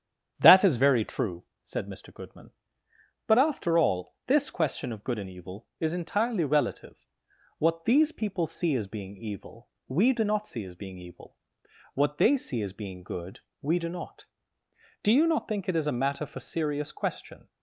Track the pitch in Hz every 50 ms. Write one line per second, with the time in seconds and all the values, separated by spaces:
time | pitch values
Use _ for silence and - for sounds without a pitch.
0 | _ _ _ _ _ _ _ _ - 147 185 185 - 151 127 113 131 143 135 117
1 | 107 - - - 123 101 87 85 _ _ _ _ _ - - 120 98 98 98 -
2 | - - - - 95 95 _ 90 92 - _ _ _ _ _ _ _ _ _ _
3 | _ _ _ _ _ - 220 233 285 320 269 - - 180 165 170 147 110 92 90
4 | 90 _ _ _ _ - 139 151 - - - - 156 143 - - - 127 113 107
5 | _ - 120 110 98 95 92 92 87 95 92 107 _ _ _ _ 165 156 165 180
6 | 165 - - 208 226 247 240 196 156 131 147 147 127 104 90 - - - - _
7 | _ _ _ _ _ _ _ _ _ _ _ _ 147 165 165 165 _ - 247 294
8 | 311 294 - - 214 202 - - 170 156 - - - 170 143 120 104 98 - 107
9 | 98 95 101 98 113 107 101 95 - - 92 117 - _ _ _ _ _ 131 151
10 | 220 254 247 240 220 202 214 208 - - - 120 98 92 90 _ 101 95 95 90
11 | 90 87 - - - - _ _ _ _ _ _ _ _ _ - - - _ 135
12 | 143 143 - - 175 247 285 247 - - 123 117 104 95 92 - 104 95 92 92
13 | 90 - 101 87 85 92 - - _ _ _ _ - 143 175 175 160 170 175 180
14 | 135 - _ - - _ _ _ _ _ _ _ _ _ _ _ _ _ _ _
15 | - 196 226 269 330 330 330 233 - - 214 202 - - 170 165 147 147 127 120
16 | 135 139 139 - 151 - - 131 - - - 165 156 151 147 143 147 - - -
17 | - 180 - - - - - - - _ _ _